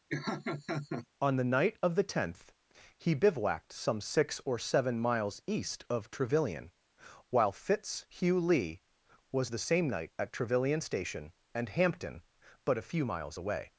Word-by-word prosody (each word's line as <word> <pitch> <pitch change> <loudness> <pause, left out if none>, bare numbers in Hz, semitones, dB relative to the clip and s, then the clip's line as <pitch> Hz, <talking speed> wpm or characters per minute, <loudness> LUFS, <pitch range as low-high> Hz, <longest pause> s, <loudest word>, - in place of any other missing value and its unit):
On 140 -1 +4
the 130 -1 +2
night 130 - +3
of 180 -1 +3
the 200 - +5
tenth 85 -5 -4 0.4
he 165 -2 +1
bivouacked 205 +1 +3
some 105 - -1
six 150 +8 +1
or 130 -3 +1
seven 125 -2 +2
miles 110 -4 0
east 210 +1 -3
of 120 -3 -2
Trevilian, 135 - 0 0.6
while - - +5
Fitz - - -2
Hugh 180 0 +2
Lee 165 - +2 0.5
was 130 -2 0
the 115 -1 -3
same 165 -2 +3
night 80 -9 -4
at - - -3
Trevilian 135 +6 +1
Station 80 - -4 0.2
and 120 0 -3
Hampton 180 0 +1 0.4
but - - +4
a 110 - -7
few 155 -6 0
miles 80 -8 -5
away. - - -4
130 Hz, 150 wpm, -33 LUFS, 110-165 Hz, 0.6 s, the